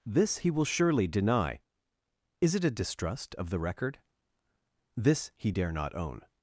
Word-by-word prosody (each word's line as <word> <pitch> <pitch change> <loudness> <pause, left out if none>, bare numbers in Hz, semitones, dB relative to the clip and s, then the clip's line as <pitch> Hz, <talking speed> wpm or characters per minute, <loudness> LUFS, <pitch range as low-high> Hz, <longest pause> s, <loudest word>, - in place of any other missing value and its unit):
This 180 - +3
he 175 - +2
will 155 -2 +2
surely 145 - +3
deny. 100 - +1 0.8
Is 175 +1 +4
it 195 -4 +1
a 160 - +4
distrust 95 -6 -4
of 90 - -7
the 95 - -1
record? 100 - -4 1.0
This 150 +1 +3
he 110 - -1
dare 90 -4 -1
not 75 -2 -4
own. - - -7
115 Hz, 160 wpm, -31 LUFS, -, 1.0 s, Is